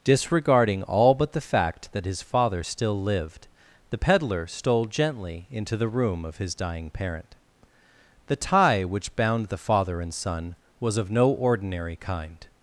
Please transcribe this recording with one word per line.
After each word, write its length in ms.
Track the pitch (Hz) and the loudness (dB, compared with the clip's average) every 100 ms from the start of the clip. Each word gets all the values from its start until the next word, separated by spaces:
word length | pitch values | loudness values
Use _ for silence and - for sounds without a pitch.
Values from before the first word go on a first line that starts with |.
Disregarding 760 | - 135 - 170 147 127 113 95 | 4 2 4 0 4 4 4 0
all 300 | 95 98 123 | 0 4 6
but 200 | 147 151 | 6 0
the 80 | 156 | -2
fact 500 | - 110 85 - - | 0 2 2 -4 -8
that 140 | 104 | -6
his 160 | 90 92 | -4 -6
father 420 | - 123 120 90 | -2 0 2 0
still 400 | 80 - 113 101 | -6 -2 -2 0
lived, 460 | 98 98 80 - - _ - _ _ | 0 -2 -2 -12 -20 _ -20 _ _
the 80 | 117 | -2
peddler 500 | - 196 131 90 82 | 4 4 2 -2 -4
stole 380 | - 131 117 | -4 0 2
gently 640 | 113 127 156 127 90 82 87 | 0 0 -2 -2 -10 -10 -10
into 240 | 110 104 | -8 -6
the 140 | 110 113 | -2 -2
room 340 | 120 117 85 | 0 0 -2
of 140 | 80 - | -6 -6
his 180 | 92 | -8
dying 340 | - 90 82 80 | -4 -6 -6 -8
parent. 460 | - 95 80 - - _ _ _ _ _ _ _ _ - | -6 -6 -6 -12 -20 _ _ _ _ _ _ _ _ -6
The 80 | |
tie 500 | 139 - 190 180 104 | -6 2 4 6 4
which 300 | 90 101 - | 0 -4 -4
bound 320 | - 110 113 104 | 0 0 0 -2
the 100 | 95 | -6
father 420 | - 104 92 85 | 2 2 2 -4
and 140 | 85 | -6
son 420 | - 98 85 85 87 _ _ | -6 -6 -4 -6 -12 _ _
was 180 | 117 107 | -2 -2
of 140 | 98 | 0
no 180 | 113 127 | 4 4
ordinary 680 | 135 123 117 98 87 85 | 4 0 0 -2 -4 -6
kind. 500 | 82 - 87 78 80 - _ | -8 -6 -6 -6 -14 -20 _